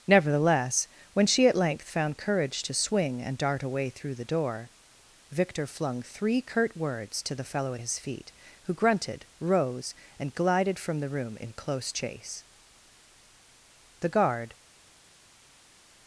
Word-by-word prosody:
Nevertheless, 150 -7 +6 0.3
when 200 +1 +5
she 255 +4 +8
at - - +5
length 175 -5 +1
found 150 -3 -1
courage 180 -10 0
to 135 - -5
swing 140 -6 +2
and 135 +1 -5
dart 140 0 0
away 135 0 -2
through 135 +2 -8
the 120 -1 -9
door, 120 -7 -2 0.6
Victor 160 -1 -1
flung 130 -3 -4
three 220 - 0
curt 230 -4 0
words 120 -10 -4
to 145 - -4
the 135 - -6
fellow 135 -1 -3
at 120 - -9
his 120 -1 -2
feet, - - -9 0.3
who 185 - -2
grunted, 220 -1 +1
rose, 160 -8 +1 0.2
and 140 -2 -6
glided 185 +2 +2
from 165 -3 -3
the 140 -1 -4
room 125 -6 -5
in 115 -1 -11
close 135 -2 -4
chase. - - -6 1.6
The 170 - +1
guard 120 - +2
145 Hz, 145 wpm, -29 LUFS, 130-180 Hz, 1.6 s, she